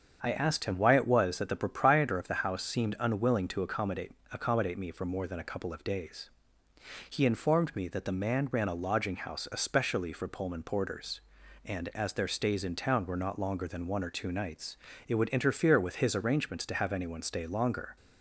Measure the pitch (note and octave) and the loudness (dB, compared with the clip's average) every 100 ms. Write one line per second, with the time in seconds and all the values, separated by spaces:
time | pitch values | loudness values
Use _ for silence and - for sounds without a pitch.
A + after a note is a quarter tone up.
0 | _ - B2+ - D#3 - - F#2 A2 C3+ | _ -6 -4 0 0 0 -2 4 6 6
1 | - B2 F2+ - G2 F#2+ G2+ - C3+ D3+ | 6 4 4 0 -2 -2 -2 4 6 6
2 | D3 F#2 - F#2 G2 F#2 - B2 A2 G#2 | 4 -2 -2 -2 -2 -4 -2 0 0 0
3 | A#2+ G#2 A#2+ A#2 F#2 - F2+ - G2+ E2+ | 0 2 2 2 2 -2 -2 -2 -2 -2
4 | F#2 - - G2+ - A#2 F#2+ F2+ F2+ - | -6 -12 -14 -6 0 2 2 -2 -6 -4
5 | F2+ F#2 F2+ F2 - - F#2 D#2+ - G2 | -4 -2 -4 -6 -6 -6 -6 -4 -4 -4
6 | D#2+ - - _ _ _ _ _ - - | -4 -14 -16 _ _ _ _ _ -16 -16
7 | - - C3 A2 - E3 E3+ G#2+ F2 G2 | -10 2 4 4 4 4 2 -2 -4 -4
8 | - F#2+ G#2 B2+ C#3 A#2+ G2+ E2+ F#2 A2 | -2 0 0 0 0 2 0 0 0 0
9 | G#2 F#2 - D#2 - - - C3+ - G#2+ | 0 -6 -6 -8 -8 -4 0 0 2 -2
10 | E2+ D#2+ F#2 - F#2 E2+ - G2+ G2 E2 | -2 -6 -8 -4 -4 -4 -2 -2 -2 -6
11 | - - - - - - - F#2+ F2 - | -10 -12 -14 -20 -20 -18 -8 -6 -6 -4
12 | G2+ - F#2+ - G#2+ G2+ F#2 F2 - B2+ | -4 -2 -2 0 2 2 -2 -2 0 0
13 | F#2 F2+ F#2 G2+ G2 F#2+ F2 F2 E2+ G2+ | 0 -2 -2 -2 -2 -2 -4 -6 -2 -2
14 | E2+ - F#2+ F2+ F#2+ D#2 - - - - | -2 -6 -4 -2 -4 -8 -12 -14 -18 -20
15 | - A#2 A2+ C3 C#3 - E3 C3+ F2+ - | -2 2 2 4 2 4 6 6 4 0
16 | B2 G2+ G#2+ D3 - F2+ - F#2 G2 F#2+ | 0 2 2 0 -2 -8 -6 -2 -2 -2
17 | F2 E2 - F2 E2 G2+ B2 G2+ - - | -4 -6 -4 -4 -2 0 0 0 -8 -16
18 | - - | -20 -20